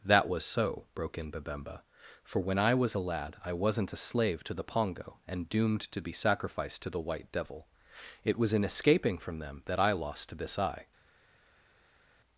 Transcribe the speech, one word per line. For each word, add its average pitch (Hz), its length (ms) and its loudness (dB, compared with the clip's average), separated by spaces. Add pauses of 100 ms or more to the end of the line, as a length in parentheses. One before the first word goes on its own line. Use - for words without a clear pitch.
"That 101 240 8
was 87 180 -2
so," - 400 0 (100)
broke 82 220 -6
in 78 140 -6
Babemba, 73 500 -8 (420)
"for - 160 -2
when 92 180 2
I 107 160 6
was 127 200 2
a 104 60 0
lad 82 440 -4
I 90 100 -4
wasn't 101 400 0
a - 40 -4
slave 107 480 0
to - 80 -6
the 85 100 -6
Pongo - 640 -2
and 90 220 -6
doomed 107 320 2 (100)
to 98 100 -4
be 82 120 -8
sacrificed 92 720 0
to 95 60 -6
the 87 100 -4
White 80 320 -6
Devil. 80 360 -6 (560)
It 110 140 2
was 113 160 2
in 104 100 4
escaping 120 540 4
from 82 220 -8
them 73 260 -10
that 90 140 -2
I 104 120 4
lost 80 460 -4
this 80 200 -2
eye." 92 280 -2 (1500)